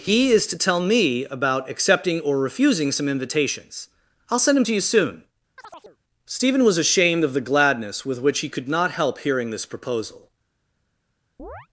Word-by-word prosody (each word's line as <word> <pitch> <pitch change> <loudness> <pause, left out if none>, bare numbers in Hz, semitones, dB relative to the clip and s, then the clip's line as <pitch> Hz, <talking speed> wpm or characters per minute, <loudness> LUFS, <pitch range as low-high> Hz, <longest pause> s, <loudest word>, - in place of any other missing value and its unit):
He 235 +7 +2
is 215 -2 +4
to 175 - -5
tell 175 +1 +1
me 180 - +1
about 135 -1 -3
accepting 175 -2 +1
or 140 -3 -1
refusing 150 - 0
some 145 +1 -2
invitations. 135 0 -4 0.4
I'll 240 - +1
send 280 +3 +4
him 255 - +3
to 225 -2 -1
you 200 - 0
soon." 190 +5 0 1.0
Stephen 265 0 +1
was 205 -5 +4
ashamed 170 +1 +3
of 145 -4 0
the 140 - -2
gladness 130 -6 0
with 130 -2 -6
which 140 0 +1
he 155 - -6
could 140 -3 -9
not 170 +5 0
help 165 - -3
hearing 130 -5 -3
this 105 - -6
proposal. 115 -6 -9
150 Hz, 165 wpm, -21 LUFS, 135-190 Hz, 1.0 s, is